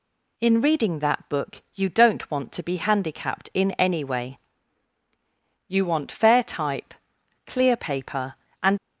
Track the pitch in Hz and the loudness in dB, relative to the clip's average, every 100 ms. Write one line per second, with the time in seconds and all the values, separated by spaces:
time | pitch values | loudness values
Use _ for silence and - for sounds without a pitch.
0 | _ _ _ _ 233 226 285 311 214 156 | _ _ _ _ 2 4 2 2 0 0
1 | 147 - - 143 - - _ - 190 202 | -2 -2 -4 -4 -4 -12 _ -4 -2 4
2 | 233 170 - 147 - - 165 180 - 208 | 4 4 -4 -6 -4 -8 -6 -4 0 0
3 | 175 - 143 - - - 190 - 185 170 | 0 -6 -6 -6 -6 -2 -2 0 0 0
4 | 135 127 123 127 _ _ _ _ _ _ | -2 -4 -4 -12 _ _ _ _ _ _
5 | _ _ _ _ _ _ _ 190 180 160 | _ _ _ _ _ _ _ -2 0 -2
6 | 143 - 220 247 - - 147 139 _ - | -4 2 4 4 2 -4 -4 -4 _ -20
7 | _ _ _ _ - 254 254 233 - 139 | _ _ _ _ -8 0 2 2 -2 -6
8 | - 139 131 - _ _ 190 202 _ _ | -4 -6 -6 -12 _ _ 0 0 _ _